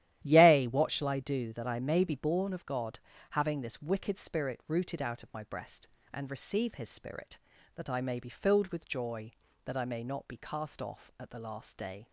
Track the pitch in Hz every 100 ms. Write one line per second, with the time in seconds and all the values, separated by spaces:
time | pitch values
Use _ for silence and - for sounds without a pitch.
0 | _ _ 139 156 170 143 123 131 135 -
1 | 139 139 131 139 113 113 120 120 131 170
2 | 180 143 151 175 196 185 - 135 113 -
3 | _ - - 151 147 147 117 - 147 190
4 | - 190 - 160 139 120 - 165 180 160
5 | 127 117 - 110 107 92 - - - _
6 | _ 139 139 135 - 202 233 - 113 -
7 | - - - - _ - - - 165 127
8 | 127 123 123 - 196 202 190 170 - 127
9 | 120 113 110 _ _ _ - 127 123 117
10 | 120 139 - 117 - 156 151 - 110 -
11 | - - 127 120 113 107 - - 98 101
12 | -